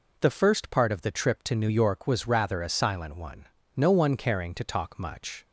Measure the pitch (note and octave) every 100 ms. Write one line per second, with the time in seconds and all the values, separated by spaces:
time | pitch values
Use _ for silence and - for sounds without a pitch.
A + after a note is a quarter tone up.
0 | _ _ C#3+ - G3 G#3+ - - A#2 G2+
1 | G#2+ - B2+ A2+ - A2+ A2 A2 A2 F#2+
2 | - A#2 A2+ A#2 G2+ F2+ E2+ - A#2 F#2+
3 | D#2+ E2 D#2+ G#1 - _ _ - D3+ F#3+
4 | D3+ C3+ B2+ G2 F2 E2 - F#2+ D#2+ -
5 | E2+ C#2+ - - _